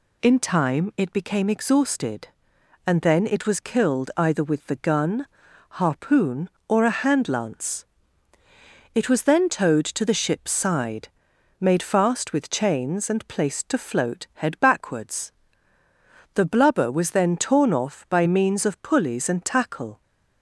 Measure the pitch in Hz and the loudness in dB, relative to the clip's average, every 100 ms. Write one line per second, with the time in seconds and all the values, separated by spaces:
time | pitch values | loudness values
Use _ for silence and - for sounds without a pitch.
0 | _ _ 240 254 - 170 131 135 196 - | _ _ 4 4 2 0 2 0 -2 -4
1 | 190 202 - 208 196 214 - 269 269 - | -4 -4 -4 -2 -2 -2 2 2 2 -4
2 | 120 107 - _ _ _ _ _ - 170 | -6 -8 -16 _ _ _ _ _ -2 2
3 | 170 160 208 196 - 202 - 247 190 131 | 4 2 2 -2 -2 -4 -2 0 2 0
4 | 131 - 160 156 151 147 - 139 - 151 | -4 0 0 0 -2 -4 -4 -4 0 0
5 | 151 226 285 _ _ - _ - 175 143 | 0 -4 -8 _ _ -20 _ -2 -2 -2
6 | - 285 160 123 180 _ - 220 226 - | 0 2 2 -4 -8 _ -2 2 2 0
7 | 262 277 233 123 117 - - - _ _ | 0 0 0 -4 -6 -10 -10 -10 _ _
8 | _ _ _ _ _ _ - - _ 226 | _ _ _ _ _ _ -20 -20 _ -4
9 | - 254 - 311 370 - 185 156 160 - | 0 2 4 4 2 2 2 2 0 -4
10 | 214 202 - 160 - - 196 160 117 110 | -2 0 -2 -4 -4 -4 0 -2 -2 -8
11 | - _ _ _ _ _ 185 180 - 202 | -14 _ _ _ _ _ 2 2 2 2
12 | 208 247 - 151 - - 214 139 127 190 | 2 0 -4 -6 -6 -2 0 0 -2 -4
13 | - 220 - - 143 - - 262 - 175 | -4 -4 -4 -4 -4 -4 -6 -6 -2 -2
14 | 123 - - - 156 - 262 240 - 120 | -2 -6 -16 -6 -6 2 2 2 -4 -12
15 | 104 - - _ _ _ _ _ _ _ | -10 -10 -12 _ _ _ _ _ _ _
16 | _ - _ - 180 226 285 233 123 143 | _ -20 _ -2 0 4 4 4 0 -2
17 | 175 196 175 170 - 277 277 143 131 - | 0 0 2 0 2 4 4 0 -2 -10
18 | - 180 170 185 190 196 214 - - 302 | -2 0 2 2 2 0 -2 -6 0 0
19 | 151 120 - 180 - 254 240 - 113 107 | 0 -4 -4 -4 -2 -2 -2 -8 -12 -14
20 | _ _ _ _ | _ _ _ _